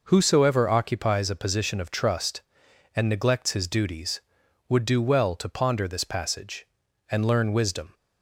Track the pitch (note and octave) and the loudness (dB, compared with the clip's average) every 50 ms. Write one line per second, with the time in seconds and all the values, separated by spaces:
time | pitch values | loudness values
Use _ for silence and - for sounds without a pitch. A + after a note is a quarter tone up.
0 | _ - F3+ F#3+ F3+ - - D3+ C#3 C#3+ C3 B2+ A#2+ G2 A2 A#2 A2+ - A#2+ G2+ | _ 4 4 4 6 6 4 6 6 6 4 2 2 4 2 0 2 0 -6 -2
1 | - A2+ G#2 G2+ G2+ G2 G2 - - G2 F#2 A2 G#2 - - G2+ F2+ F2 - - | 0 0 0 0 0 -4 -4 -4 -4 -2 -2 -2 -2 -2 -4 -6 -6 -6 -4 -2
2 | - A2+ F#2 - - - - - _ _ _ _ _ _ _ _ _ _ _ A2 | 0 0 0 0 -4 -6 -8 -8 _ _ _ _ _ _ _ _ _ _ _ 0
3 | A2+ A2 G#2+ G2 B2 B2+ B2+ - _ - - G#2 F2+ F2 - A2 G#2+ F2+ E2+ D#2 | 0 0 0 2 2 0 0 0 _ -4 -4 -4 -4 -2 -2 -2 -2 -2 -4 -8
4 | E2 - - - _ _ _ _ _ _ _ _ _ _ B2 B2+ A2+ A#2+ B2+ B2 | -8 -8 -8 -10 _ _ _ _ _ _ _ _ _ _ 0 0 2 2 0 0
5 | A#2 B2 C#3 C3+ A#2 F#2 F2 - - G2 _ - C3 B2+ B2 G#2 G2 F2+ F2+ F2 | 2 2 2 2 2 0 -2 -4 -8 -12 _ -2 -2 -2 0 -2 -4 -4 -4 -6
6 | - _ - F#2 E2 - - - G2 G2+ - - - _ _ _ _ _ _ _ | -6 _ -4 -6 -4 -4 -8 -8 -10 -14 -16 -16 -16 _ _ _ _ _ _ _
7 | _ _ A2+ G#2+ A2 A2+ A#2 A#2+ A2+ G#2+ G#2 A2+ A2+ G2+ - - D#2 F2 _ _ | _ _ -2 -2 0 2 2 2 0 0 0 0 0 0 -2 -6 -12 -12 _ _
8 | _ _ _ _ | _ _ _ _